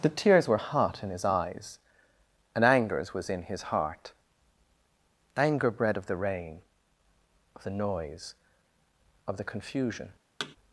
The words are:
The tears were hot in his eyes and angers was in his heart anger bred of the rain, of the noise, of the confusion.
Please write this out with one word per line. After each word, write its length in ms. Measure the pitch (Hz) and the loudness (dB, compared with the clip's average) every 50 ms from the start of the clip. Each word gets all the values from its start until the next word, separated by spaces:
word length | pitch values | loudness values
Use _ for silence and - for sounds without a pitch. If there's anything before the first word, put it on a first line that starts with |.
The 80 | - - | 2 2
tears 380 | - - - 208 196 175 143 | 0 4 6 8 8 8 8
were 100 | - 110 | 6 2
hot 480 | 104 - - - 143 113 92 - - - | 2 2 0 2 2 2 2 0 -4 -8
in 60 | 98 | -6
his 140 | 90 90 - | -6 -2 0
eyes 540 | 101 95 90 82 87 - - - - - _ _ _ _ _ _ _ _ _ _ _ _ _ _ _ _ | 2 2 2 0 -2 -8 -12 -14 -16 -18 _ _ _ _ _ _ _ _ _ _ _ _ _ _ _ _
and 80 | - 113 | 4 6
angers 500 | 123 135 127 113 101 90 69 82 - - | 6 6 6 2 0 -2 -4 -6 -6 -6
was 160 | 95 87 - | -8 -4 -4
in 140 | 95 90 87 | -6 -6 -6
his 200 | - 98 87 - | -8 -8 -8 -6
heart 480 | - 113 98 78 78 80 - _ - _ _ _ _ _ _ _ _ _ _ _ _ _ _ _ _ _ _ _ _ _ _ _ _ _ | -4 -2 -2 -2 -2 -6 -12 _ -20 _ _ _ _ _ _ _ _ _ _ _ _ _ _ _ _ _ _ _ _ _ _ _ _ _
anger 340 | 127 143 156 151 135 135 120 | 0 2 2 2 2 0 0
bred 260 | 107 - 120 107 101 | 0 2 0 2 2
of 100 | 101 92 | 0 -2
the 100 | - 98 | -4 -4
rain, 440 | 87 98 98 95 90 85 80 78 85 _ _ _ _ _ _ _ _ _ _ _ _ _ _ _ _ _ _ _ | -2 -2 -4 -4 -4 -8 -10 -14 -16 _ _ _ _ _ _ _ _ _ _ _ _ _ _ _ _ _ _ _
of 80 | - - | -10 -8
the 60 | 98 | -6
noise, 640 | 98 101 104 101 98 85 80 73 78 - - - - _ _ _ _ _ _ _ _ _ _ _ _ _ _ _ _ _ _ | -4 -2 -2 -2 -2 -4 -4 -6 -10 -12 -16 -18 -18 _ _ _ _ _ _ _ _ _ _ _ _ _ _ _ _ _ _
of 120 | - 98 | -8 -6
the 60 | 104 101 | -6 -6
confusion. 680 | - - 104 - - - 139 131 117 - - - 95 - _ _ _ _ _ - - - _ _ _ | -6 -8 -8 -10 -4 -2 -2 -2 -2 -2 -6 -12 -14 -16 _ _ _ _ _ -10 -10 -10 _ _ _